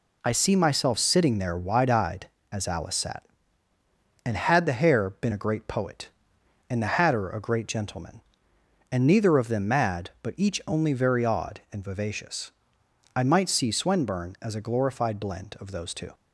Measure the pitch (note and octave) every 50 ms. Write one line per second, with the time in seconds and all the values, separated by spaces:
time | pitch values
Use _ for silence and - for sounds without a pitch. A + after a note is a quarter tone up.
0 | _ _ _ _ - A#2+ A#2+ - - - G3 F#3+ F3 D#3 C3+ - - C3 A#2 -
1 | - - - F3+ F3 C#3 A2+ G2+ F#2 F2+ E2+ F2 F2+ F#2 G#2+ B2 C3 C3 A#2+ A2+
2 | G2 E2 - F#2+ - - _ _ _ _ - G#2 - F#2 F2 E2 E2 - - -
3 | - - - - _ _ _ _ _ _ _ _ _ _ _ _ _ _ _ _
4 | _ _ _ _ _ A#2 A2 - - - E3+ F3 E3+ D3+ B2+ A2 E3 E3 C#3 A2+
5 | G2 F#2+ G2+ _ - A#2+ A2 G2 - G#2+ A2 G#2+ _ - - A#2 G2 - - -
6 | - - _ _ _ _ _ _ _ _ _ _ _ _ B2 A#2 G#2+ G2 - -
7 | F3 E3 C3 G#2+ F#2+ F2 - G#2+ G2+ - A#2 A2+ G#2+ - - A2+ G#2 - - -
8 | E2+ - - A2+ _ _ _ _ _ _ _ _ _ _ _ _ _ _ B2+ B2
9 | B2+ C#3+ F#3 A3+ G#3 F#3 D#3 C3+ A#2+ A2+ A2+ G#2 G2 G#2 A#2+ D3 B2+ G2 F2+ F2
10 | F#2 - _ _ - A#2 - - G3 G#3 - - - - D3+ D#3 D#3 D#3 C#3 A#2+
11 | C3 B2+ B2+ A#2+ A#2 A#2 A2 F2 D#2+ - - - _ _ - G#2 F#2 G2 F#2+ G2
12 | G#2 G#2+ G2+ - - - - - - - _ _ _ _ _ _ _ _ _ _
13 | _ _ _ C3 B2+ C3 D#3+ F#3 F#3+ F3 - - C#3 A2+ G#2 - - E3+ D#3+ F#3
14 | C#3 G#2 F#2+ F2 E2+ F2+ F#2 _ - A#2 G#2 A2 G#2 A2+ A#2 B2 C3+ C3+ - -
15 | B2 A2+ G#2+ G2+ G#2+ G2+ F2+ F#2+ F#2+ G#2+ - - - G2 F#2+ E2+ E2 E2+ - -
16 | F2+ F2 - _ _ _